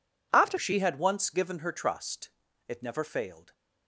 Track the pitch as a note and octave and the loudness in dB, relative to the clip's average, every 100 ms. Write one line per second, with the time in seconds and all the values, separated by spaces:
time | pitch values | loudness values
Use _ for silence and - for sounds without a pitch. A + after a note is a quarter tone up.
0 | _ _ _ B3+ G#4 F#4+ - G3+ F#3 C3+ | _ _ _ 4 6 0 0 2 2 2
1 | F3+ G3+ - F3+ F3 F3+ E3 - B2 D#2+ | 0 2 -2 0 -2 -4 -6 -2 -2 -2
2 | - - - _ _ _ - A#2+ A#2+ C3 | -10 -12 -14 _ _ _ -10 -8 -4 -4
3 | D3+ C#3 G2 D#2+ E2+ _ _ _ | -4 -4 -6 -10 -20 _ _ _